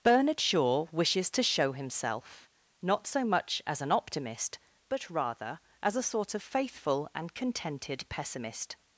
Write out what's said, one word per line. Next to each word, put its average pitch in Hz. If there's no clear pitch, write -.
Bernard 262
Shaw 143
wishes 170
to 254
show 139
himself 127
not 190
so 269
much -
as 147
an 139
optimist, 139
but 262
rather 123
as 202
a 254
sort 214
of 208
faithful 156
and 165
contented 147
pessimist. -